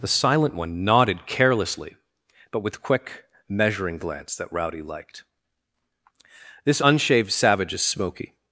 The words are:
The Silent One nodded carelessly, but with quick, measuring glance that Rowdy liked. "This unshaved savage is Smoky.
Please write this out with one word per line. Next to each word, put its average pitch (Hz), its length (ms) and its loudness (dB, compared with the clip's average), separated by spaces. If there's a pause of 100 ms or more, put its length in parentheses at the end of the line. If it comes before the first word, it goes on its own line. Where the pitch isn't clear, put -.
The 113 60 -8
Silent 147 480 2
One 85 280 -6
nodded 107 440 4
carelessly, 110 680 0 (540)
but 113 120 -4
with 104 200 -6
quick, - 440 -4 (220)
measuring 98 520 0
glance 78 360 -8
that - 160 -10
Rowdy 82 300 -4
liked. 78 420 -14 (1400)
"This 143 160 2
unshaved 139 520 4
savage 98 420 2
is - 80 -6
Smoky. - 520 -6 (180)